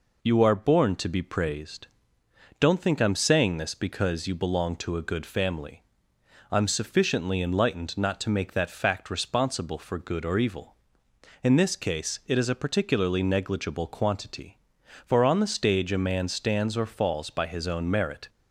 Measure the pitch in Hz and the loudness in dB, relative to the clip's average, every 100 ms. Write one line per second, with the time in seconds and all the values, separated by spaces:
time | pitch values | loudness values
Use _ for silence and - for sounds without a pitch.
0 | _ _ 117 117 110 104 - 165 120 90 | _ _ 2 6 6 6 4 4 4 0
1 | 90 90 87 - 80 73 78 - - _ | -2 -2 -2 -2 -2 -4 -12 -18 -20 _
2 | _ _ _ _ - _ 143 180 185 147 | _ _ _ _ -20 _ 2 4 0 2
3 | 110 95 - 156 107 85 78 - 98 - | 2 2 4 4 4 0 -6 -6 -6 -2
4 | 98 82 95 87 92 90 85 85 - 85 | -2 -2 -4 -4 0 0 0 -4 -4 -6
5 | 78 85 - 104 95 82 71 - _ _ | -4 -6 -4 -2 -2 -4 -10 -16 _ _
6 | _ _ _ - _ 104 104 - 110 185 | _ _ _ -20 _ 0 0 -2 0 0
7 | 190 117 87 95 87 92 117 85 82 - | 2 0 0 0 0 2 2 -2 -8 -2
8 | 98 98 - 101 92 98 87 - 101 92 | -2 -2 -2 -2 -2 -2 -4 -2 -2 -2
9 | - 90 - 120 131 - 82 78 - 90 | -6 -8 -2 0 0 -4 -8 -10 -8 -10
10 | - 85 82 95 120 87 - _ _ _ | -6 -6 -2 0 -2 -4 -16 _ _ _
11 | _ _ - - 127 135 190 - - 80 | _ _ -20 -2 4 4 4 0 -4 -4
12 | - - - 123 120 127 - - 196 117 | -6 -10 -2 -2 0 -4 -2 -2 0 0
13 | 92 92 95 95 95 95 - 80 82 - | 2 2 2 0 0 -4 -4 -6 -8 -2
14 | 107 101 - - - _ _ _ _ - | -2 -2 -8 -14 -16 _ _ _ _ -20
15 | _ 123 127 185 208 - 110 95 92 95 | _ 4 4 4 0 0 2 2 0 0
16 | 92 92 90 - 113 104 107 113 110 - | 0 0 -2 -4 -2 0 -2 -2 -6 -2
17 | 98 76 - - 82 85 87 85 85 104 | -2 -2 -6 -6 -4 -4 -4 -4 0 0
18 | 82 71 - _ _ | -2 -6 -18 _ _